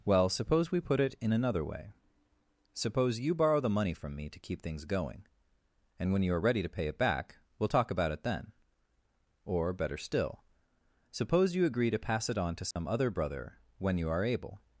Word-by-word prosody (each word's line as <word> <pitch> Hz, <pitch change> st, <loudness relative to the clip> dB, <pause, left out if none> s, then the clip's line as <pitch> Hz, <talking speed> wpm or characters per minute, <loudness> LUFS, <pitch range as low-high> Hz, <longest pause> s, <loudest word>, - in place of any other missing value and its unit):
"Well, 95 Hz, -2 st, +6 dB
suppose 160 Hz, -, +2 dB
we 180 Hz, -1 st, +2 dB
put 140 Hz, -4 st, +1 dB
it 135 Hz, -1 st, +2 dB
in 110 Hz, -1 st, +1 dB
another 115 Hz, -7 st, +2 dB
way. 70 Hz, -, -9 dB, 0.8 s
Suppose 125 Hz, -3 st, +1 dB
you 155 Hz, +8 st, +1 dB
borrow 155 Hz, -2 st, +5 dB
the 125 Hz, -5 st, 0 dB
money 105 Hz, -4 st, +1 dB
from 75 Hz, -2 st, -10 dB
me 75 Hz, +1 st, -8 dB
to -, -, -17 dB
keep -, -, -8 dB
things 80 Hz, -2 st, -8 dB
going, -, -, -4 dB, 0.7 s
and 90 Hz, +2 st, 0 dB
when 95 Hz, 0 st, +3 dB
you 90 Hz, -1 st, +2 dB
are 85 Hz, -, +1 dB
ready 115 Hz, -1 st, +3 dB
to 85 Hz, -, -4 dB
pay 80 Hz, -1 st, -3 dB
it 75 Hz, -, -6 dB
back -, -, 0 dB, 0.2 s
we'll -, -, +1 dB
talk -, -, +3 dB
about 85 Hz, -3 st, +1 dB
it 75 Hz, -, -8 dB
then. -, -, -3 dB, 0.9 s
Or, 85 Hz, 0 st, 0 dB
better 90 Hz, -, -3 dB
still, -, -, -2 dB, 0.7 s
suppose 180 Hz, +2 st, +3 dB
you 180 Hz, -1 st, +4 dB
agree 120 Hz, -7 st, +2 dB
to 110 Hz, -, +1 dB
pass 110 Hz, 0 st, -1 dB
it 120 Hz, -, -2 dB
on 85 Hz, -3 st, -1 dB
to 95 Hz, -, -9 dB
some 85 Hz, -2 st, -4 dB
other 120 Hz, +2 st, +1 dB
brother 75 Hz, -7 st, -5 dB, 0.2 s
when 95 Hz, -2 st, 0 dB
you 80 Hz, -1 st, -2 dB
are 85 Hz, +5 st, +1 dB
able." 110 Hz, -4 st, -3 dB
100 Hz, 205 wpm, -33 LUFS, 85-125 Hz, 0.9 s, Well